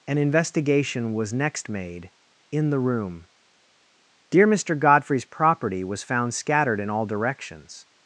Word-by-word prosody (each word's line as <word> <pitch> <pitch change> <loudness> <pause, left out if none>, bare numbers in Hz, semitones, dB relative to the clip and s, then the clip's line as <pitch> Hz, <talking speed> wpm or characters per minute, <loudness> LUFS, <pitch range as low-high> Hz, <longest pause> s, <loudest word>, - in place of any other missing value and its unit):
An 140 +1 -1
investigation 145 -5 0
was 110 0 -4
next 145 +1 -3
made 90 -3 -10 0.4
in 150 0 0
the 140 -2 0
room. 105 -10 -4 1.0
Dear 205 - +7
Mister 190 -5 +1
Godfrey's 145 -4 +4
property 155 - 0
was 100 +1 -7
found 120 -2 -2
scattered 150 -6 +1
in 100 0 -5
all 110 +1 -2
directions. 105 - -7
125 Hz, 135 wpm, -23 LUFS, 105-150 Hz, 1.0 s, Dear